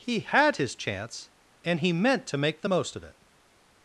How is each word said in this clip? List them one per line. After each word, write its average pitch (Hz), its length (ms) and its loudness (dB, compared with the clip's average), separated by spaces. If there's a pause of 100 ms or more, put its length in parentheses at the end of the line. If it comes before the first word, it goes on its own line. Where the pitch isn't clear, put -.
He 226 180 -2
had 285 360 4
his 131 200 -2
chance, - 540 -8 (320)
and 165 200 0
he 180 100 2
meant 226 360 2
to 139 100 -4
make 151 240 0
the 208 80 -2
most 175 300 0
of 87 60 -12
it. 76 140 -20 (680)